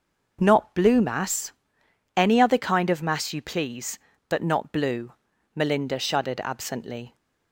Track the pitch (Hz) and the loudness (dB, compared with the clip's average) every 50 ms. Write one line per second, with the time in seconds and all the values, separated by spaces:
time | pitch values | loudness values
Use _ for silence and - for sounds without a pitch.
0 | _ _ _ _ _ _ _ - 180 196 214 - - _ _ 175 185 220 247 247 | _ _ _ _ _ _ _ 2 4 4 4 4 2 _ _ 2 4 6 6 6
1 | 214 120 117 139 190 - - - - - _ _ _ _ _ _ _ _ _ _ | 2 0 -2 -4 -4 -4 -6 -8 -8 -12 _ _ _ _ _ _ _ _ _ _
2 | _ _ _ 185 180 202 226 240 247 240 262 240 - - 185 180 180 175 175 156 | _ _ _ 2 4 4 6 6 6 4 4 0 0 0 0 0 2 0 0 0
3 | 160 160 156 156 - - - 151 - - - 180 151 127 120 123 - - - - | 0 -4 -4 -4 -4 -6 -8 -10 -10 -6 -6 -4 -4 -4 -8 -10 -10 -10 -12 -12
4 | _ _ _ _ _ _ - 156 - 165 160 - - - - 151 143 135 123 120 | _ _ _ _ _ _ -2 -2 0 0 -2 -2 -4 -4 -4 -2 0 0 -2 -4
5 | 117 120 - _ _ _ _ _ _ _ _ 151 151 147 147 143 139 131 139 127 | -6 -12 -16 _ _ _ _ _ _ _ _ -2 0 0 0 -2 -2 -4 -4 -4
6 | - - 160 143 131 131 127 - - 131 131 - - - 135 120 117 - 120 120 | -4 -2 -2 -2 -2 -2 -6 -6 -6 -8 -8 -8 -8 -10 -10 -10 -10 -10 -12 -12
7 | 120 117 _ _ _ _ _ _ _ _ | -12 -16 _ _ _ _ _ _ _ _